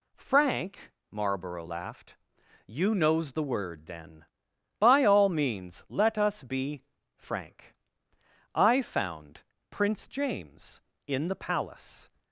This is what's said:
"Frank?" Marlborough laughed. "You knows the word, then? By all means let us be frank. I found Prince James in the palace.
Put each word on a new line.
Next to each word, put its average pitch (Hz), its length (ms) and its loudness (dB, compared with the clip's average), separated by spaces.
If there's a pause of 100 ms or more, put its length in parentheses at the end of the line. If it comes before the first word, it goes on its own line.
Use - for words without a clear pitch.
(120)
"Frank?" 196 760 0 (200)
Marlborough 92 540 -2
laughed. 87 520 -8 (520)
"You 170 280 0
knows 160 380 2
the 156 100 -2
word, 92 440 -4
then? 80 380 -12 (540)
By 262 240 6
all 202 260 6
means 117 600 -2
let 214 280 0
us 208 260 0
be 135 380 -4 (360)
frank. - 580 -10 (800)
I 233 260 4
found 80 600 -6 (300)
Prince 208 360 -2
James 98 760 -6 (260)
in 143 200 0
the 185 80 -2
palace. - 720 -6 (220)